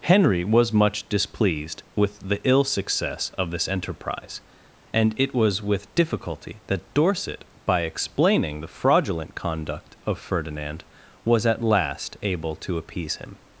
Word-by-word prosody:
Henry 170 Hz, -, +5 dB
was 115 Hz, +3 st, +4 dB
much 105 Hz, -1 st, +3 dB
displeased 85 Hz, -6 st, 0 dB
with 105 Hz, -1 st, +1 dB
the 100 Hz, +1 st, -2 dB
ill 135 Hz, +1 st, +6 dB
success 135 Hz, -8 st, -1 dB
of 90 Hz, -3 st, -1 dB
this 85 Hz, -, 0 dB
enterprise; 95 Hz, -1 st, -5 dB, 0.5 s
and 110 Hz, -1 st, +3 dB
it 135 Hz, +2 st, +2 dB
was 110 Hz, -5 st, +2 dB
with 100 Hz, 0 st, -2 dB
difficulty 170 Hz, -2 st, -2 dB
that -, -, -3 dB
Dorset, 170 Hz, +6 st, +1 dB, 0.2 s
by 90 Hz, -1 st, +4 dB
explaining 75 Hz, -2 st, +1 dB
the 80 Hz, -, -11 dB
fraudulent 80 Hz, -2 st, +2 dB
conduct 80 Hz, -3 st, -6 dB
of -, -, 0 dB
Ferdinand, 75 Hz, -2 st, -5 dB, 0.4 s
was 115 Hz, -1 st, +3 dB
at 115 Hz, 0 st, +2 dB
last 85 Hz, -11 st, +1 dB
able 80 Hz, -6 st, -2 dB
to 85 Hz, +2 st, -4 dB
appease 80 Hz, -1 st, -5 dB
him. -, -, -14 dB
100 Hz, 140 wpm, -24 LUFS, 80-110 Hz, 0.5 s, ill